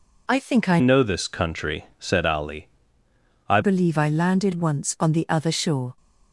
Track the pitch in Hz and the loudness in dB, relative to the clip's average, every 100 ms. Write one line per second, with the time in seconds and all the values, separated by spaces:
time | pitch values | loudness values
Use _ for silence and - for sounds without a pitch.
0 | _ _ - 262 - 254 185 170 127 135 | _ _ -4 -4 0 0 2 4 4 4
1 | 117 85 - - 85 78 78 76 - _ | 2 -2 -6 -4 -4 -2 -6 -8 -10 _
2 | - 92 82 78 76 76 - _ _ _ | -2 0 0 -2 -6 -12 -16 _ _ _
3 | _ _ _ _ _ 101 208 185 175 156 | _ _ _ _ _ 2 2 2 2 2
4 | 151 151 175 190 202 170 165 147 - - | 0 0 0 2 0 -2 -2 -2 -6 -2
5 | 165 160 - 165 165 - - 139 123 - | 0 0 0 -2 -2 -4 -2 -4 -4 -12
6 | _ _ _ | _ _ _